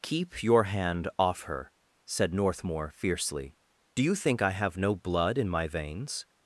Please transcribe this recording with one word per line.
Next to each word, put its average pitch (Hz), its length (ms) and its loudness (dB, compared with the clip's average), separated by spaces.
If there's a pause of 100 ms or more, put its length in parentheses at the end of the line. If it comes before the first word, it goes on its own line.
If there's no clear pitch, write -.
"Keep 175 420 -6
your 113 200 8
hand 90 440 0 (100)
off 92 260 2
her," 67 300 -8 (320)
said 87 280 0
Northmour 90 580 -2
fiercely. 73 640 -4 (400)
"Do 127 80 2
you 175 120 4
think 127 260 0
I 98 100 2
have 95 260 -2
no 98 180 2
blood 87 420 0
in 113 120 0
my 82 180 0
veins?" 80 580 -6 (200)